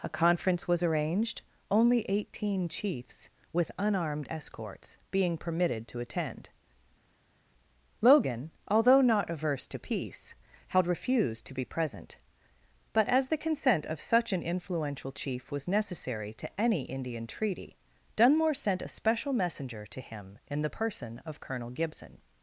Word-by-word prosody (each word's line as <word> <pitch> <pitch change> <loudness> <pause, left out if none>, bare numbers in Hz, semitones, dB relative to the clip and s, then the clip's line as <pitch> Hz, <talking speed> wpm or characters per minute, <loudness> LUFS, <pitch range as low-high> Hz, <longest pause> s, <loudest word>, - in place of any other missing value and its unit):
A - - -4
conference 175 +1 +2
was 175 -1 +3
arranged, 170 +7 0 0.3
only 230 +2 +4
eighteen 200 -2 -1
chiefs, 165 -6 -2 0.2
with 170 0 0
unarmed 175 -8 -1
escorts, 160 -2 -4
being 180 -3 +1
permitted 165 -9 -2
to 120 - -5
attend. 120 -1 -5 1.5
Logan, 165 - +5 0.2
although 245 +6 +6
not 220 -8 +3
averse 155 -4 -2
to - - -4
peace, - - -4 0.3
had 185 -1 +3
refused 175 - 0
to 135 - -3
be 130 -1 -3
present. 160 +1 -4 0.8
But 220 -2 +4
as 260 +1 +4
the 315 - 0
consent 275 - +2
of 155 -1 -5
such 230 -1 +4
an 180 -3 0
influential 165 -6 -4
chief 130 0 -5
was 145 +2 -2
necessary 155 - +2
to 190 - -7
any 220 - +2
Indian 125 -3 -6
treaty, 205 - -4 0.4
Dunmore 305 +7 +5
sent 200 -9 +3
a - - -6
special 230 +5 +1
messenger 135 - -1
to - - -4
him 105 -4 -12
in 145 +1 -2
the 150 - -1
person 145 - -3
of 155 -2 -8
Colonel 125 -2 -6
Gibson. 130 - -3
170 Hz, 140 wpm, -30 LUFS, 135-215 Hz, 1.5 s, although